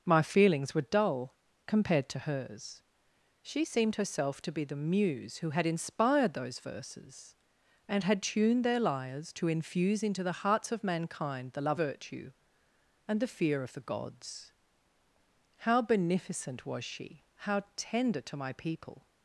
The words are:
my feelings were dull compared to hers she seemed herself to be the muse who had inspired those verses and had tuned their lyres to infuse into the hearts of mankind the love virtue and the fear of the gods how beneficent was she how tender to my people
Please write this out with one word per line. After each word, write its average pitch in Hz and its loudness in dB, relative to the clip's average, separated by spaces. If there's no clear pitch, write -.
my 160 6
feelings 170 4
were 160 2
dull 143 0
compared 196 2
to 143 -8
hers 123 -6
she - -2
seemed 226 2
herself 139 -2
to 175 -6
be 156 -2
the 143 -6
muse 147 0
who 160 -4
had 165 2
inspired 220 2
those 127 -6
verses - -12
and 202 0
had 196 2
tuned 233 2
their 240 2
lyres 139 -2
to 175 0
infuse 180 2
into 196 -2
the 175 -2
hearts 208 2
of 220 -4
mankind 156 -4
the 143 -4
love 151 0
virtue 139 -4
and 214 0
the 247 0
fear 143 0
of 120 -10
the 139 -10
gods - -8
how 240 4
beneficent 175 0
was 123 -4
she - -12
how 202 -2
tender 226 0
to - -12
my 135 -6
people - -8